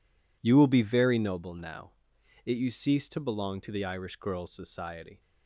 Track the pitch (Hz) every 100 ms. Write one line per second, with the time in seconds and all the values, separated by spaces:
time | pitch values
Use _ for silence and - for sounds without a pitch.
0 | _ _ _ _ 113 135 139 127 104 123
1 | 127 120 104 92 90 87 82 78 - _
2 | _ _ _ _ - 120 127 - 143 143
3 | - 165 135 104 98 95 - 101 95 92
4 | 92 - 101 90 87 - 92 - 85 85
5 | 82 - _ _